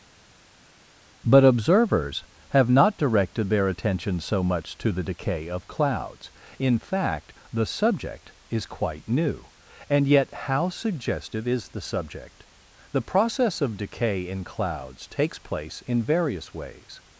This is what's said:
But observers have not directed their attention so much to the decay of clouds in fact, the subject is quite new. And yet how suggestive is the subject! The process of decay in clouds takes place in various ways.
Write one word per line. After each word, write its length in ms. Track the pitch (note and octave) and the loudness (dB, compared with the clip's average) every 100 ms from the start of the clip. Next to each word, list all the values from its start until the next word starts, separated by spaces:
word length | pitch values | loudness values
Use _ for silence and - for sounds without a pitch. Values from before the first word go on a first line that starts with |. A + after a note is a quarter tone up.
| - - - - - - - - - - - - A#2+ | -20 -20 -20 -20 -20 -20 -20 -20 -20 -20 -20 -6 6
But 160 | C3+ | 8
observers 800 | C3+ B2 A2 G3 A3+ G2 C#2+ - - - - | 8 6 4 4 4 0 -2 -8 -14 -20 0
have 200 | C#3 A#2+ | 2 6
not 300 | B2 F#3+ - | 6 6 4
directed 500 | C#3 A2 F#2 - G2+ | 2 2 2 -2 0
their 200 | G#2 G2 | 2 2
attention 520 | F2+ G#2+ F#2+ - F2+ | 0 -2 -2 -2 -4
so 240 | - G2+ | -2 0
much 320 | F2+ F2 - - | 0 -2 -4 -4
to 140 | A2+ | -2
the 120 | F#2 | -2
decay 440 | F2 F2 - E2 E2 | -4 -6 -4 -4 -4
of 200 | F2+ - | -8 -8
clouds 640 | - C#3+ G#2+ G#1+ - - - - - | -2 0 0 -6 -14 -20 -20 -20 -2
in 180 | C3 A#2 | 0 0
fact, 560 | - F#3+ C#3+ D#2+ - - - | 0 -2 -2 -4 -8 -20 -8
the 120 | A2+ | -4
subject 680 | G#2+ - A3+ F3+ D2 A1 - - - | -2 0 0 0 -6 -12 -18 -20 -6
is 160 | A2+ - | -6 -6
quite 380 | - F2+ D#2 F#2 | -6 -6 -6 -4
new. 420 | B2+ E3 D#2 - - - - - | -2 -2 -4 -12 -20 -20 -20 0
And 200 | C#3+ C#3 | 0 4
yet 260 | C#3 C3+ | 4 2
how 340 | - - C3+ F3+ | -6 -4 -2 -2
suggestive 760 | - A3+ E3 - E2 - A2 A#2+ | -2 -4 -4 -4 -4 -4 -6 -2
is 220 | B2 - | -4 -4
the 120 | G#2+ | -10
subject! 640 | - G2+ D#2 D2+ B1 - - - - - - | -6 -6 -6 -12 -16 -20 -20 -20 -20 -20 -6
The 120 | C#3 | -6
process 580 | - F#3 A3+ - A#3 - | 0 0 0 0 0 0
of 160 | C3 G2+ | -4 -2
decay 520 | G2+ - A#2 G2 F2+ | -8 -2 -2 0 -4
in 140 | F#2+ | -6
clouds 640 | F#2 - F#2+ D2+ C2 B1+ - | -6 -4 -4 -4 -10 -16 -10
takes 320 | - D#3+ - | -4 -4 -4
place 420 | - F2 D#2 - | -6 -6 -6 -12
in 180 | - A#2+ | -2 -2
various 520 | A2+ E3 E3 F#2 - | 0 0 0 -4 -8
ways. 480 | D#2+ C#2 A1 - - - | -12 -12 -14 -20 -20 -20